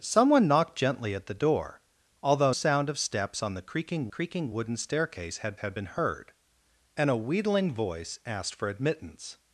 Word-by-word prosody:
Someone 255 - +7
knocked 165 +3 +4
gently 125 -6 0
at 95 - -8
the - - -6
door, 150 +10 0 0.4
although 140 -2 +5
sound 145 +2 +2
of 145 - -6
steps 105 -8 -1
on 105 -3 -2
the 95 - -9
creaking 160 - -4
creaking 170 - -5
wooden 115 +1 -4
staircase 115 - -3
had 105 -2 -6
had 105 -2 -6
been 100 0 -7
heard, 85 - -3 0.6
and 150 -2 +3
a 130 - +3
wheedling 185 - +1
voice 85 -8 -5
asked - - -5
for 105 - -4
admittance. 130 - -4
135 Hz, 170 wpm, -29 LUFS, 105-160 Hz, 0.6 s, Someone